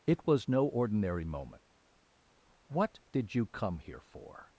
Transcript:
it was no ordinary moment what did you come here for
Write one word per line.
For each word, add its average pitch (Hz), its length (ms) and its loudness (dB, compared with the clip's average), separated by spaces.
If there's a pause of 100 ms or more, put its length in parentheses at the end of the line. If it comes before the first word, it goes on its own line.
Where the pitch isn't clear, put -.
it 165 180 2
was 143 240 4
no 131 160 4
ordinary 104 600 0
moment 69 360 -8 (1080)
what 175 300 -2 (120)
did 123 220 0
you 120 100 2
come 92 360 -4
here - 200 -14
for - 480 -18 (100)